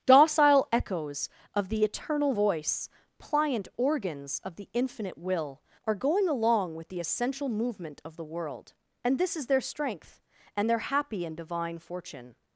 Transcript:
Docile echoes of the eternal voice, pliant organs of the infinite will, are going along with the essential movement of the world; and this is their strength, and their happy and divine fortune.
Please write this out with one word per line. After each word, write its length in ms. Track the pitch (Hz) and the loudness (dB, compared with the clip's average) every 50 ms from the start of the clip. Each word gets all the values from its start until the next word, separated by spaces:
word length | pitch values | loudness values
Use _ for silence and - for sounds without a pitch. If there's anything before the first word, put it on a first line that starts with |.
| _ | _
Docile 600 | - 254 269 302 320 - - 294 294 285 277 - _ | 10 10 10 10 8 6 4 6 6 6 6 4 _
echoes 580 | - 247 - - 196 170 156 147 143 - - - _ - - _ _ | 0 -2 0 -2 -4 -4 -4 -4 -4 -6 -6 -8 _ -20 -20 _ _
of 160 | 208 196 185 | -2 -2 0
the 140 | 220 214 214 | 0 0 0
eternal 500 | 208 - - - - 302 294 294 285 | 0 0 -8 -4 -2 0 0 2 2
voice, 600 | 240 202 208 208 175 156 - - - - - - _ _ _ _ _ _ | 2 2 2 2 2 0 -2 -4 -4 -4 -6 -10 _ _ _ _ _ _
pliant 480 | - - - 294 311 302 262 220 185 - _ | -8 -2 0 0 2 2 0 -2 -4 -6 _
organs 640 | - 247 277 311 269 190 180 151 143 139 143 - - _ | 0 0 0 0 0 -2 -4 -6 -6 -8 -8 -8 -6 _
of 120 | 196 165 | -10 -10
the 140 | - 196 _ - | -10 -14 _ -2
infinite 440 | 233 254 254 - - 214 185 - | -2 -2 -2 -4 -6 -6 -6 -6
will, 440 | - 170 185 185 170 156 143 135 - _ _ _ _ _ | -6 -4 -2 -2 -2 -2 -6 -10 -14 _ _ _ _ _
are 100 | 220 214 | -4 -2
going 340 | 185 247 285 339 415 392 359 | 0 0 0 2 2 2 0
along 460 | 294 233 220 226 233 214 190 170 160 | 0 0 2 2 2 2 0 -4 -6
with 140 | 160 165 _ | -10 -10 _
the 100 | 185 175 | -8 -6
essential 500 | 170 - - - 240 254 262 - 294 269 | -4 -4 -2 -2 -2 -2 -2 -4 -4 -2
movement 520 | 220 208 233 247 214 - 175 156 147 - _ | -2 -2 -2 -2 -4 -6 -10 -10 -10 -12 _
of 100 | 165 160 | -14 -12
the 80 | 170 160 | -10 -10
world; 500 | 151 160 170 165 151 131 110 - - _ _ _ _ _ _ _ | -8 -6 -6 -6 -6 -6 -10 -12 -18 _ _ _ _ _ _ _
and 140 | 247 269 247 | -2 0 0
this 160 | - 349 - | 0 -2 -2
is 120 | 220 247 | -4 0
their 140 | - 277 262 | 0 0 0
strength, 600 | - - - - 302 262 208 151 - - - _ _ _ _ _ - - _ | 0 -4 -6 -4 -4 -4 -4 -8 -12 -20 -20 _ _ _ _ _ -20 -8 _
and 140 | 202 214 226 | -2 2 2
their 100 | 233 - | 0 0
happy 460 | - - 277 285 294 _ 226 185 175 | 0 -2 -2 -2 -2 _ -4 -4 -4
and 100 | 160 160 | -4 -6
divine 440 | 160 165 156 170 170 170 170 170 160 | -8 -8 -6 -4 -4 -4 -4 -6 -10
fortune. 560 | - - 175 180 - - - 131 120 123 117 _ _ _ _ | -10 -10 -10 -10 -8 -10 -14 -14 -14 -16 -20 _ _ _ _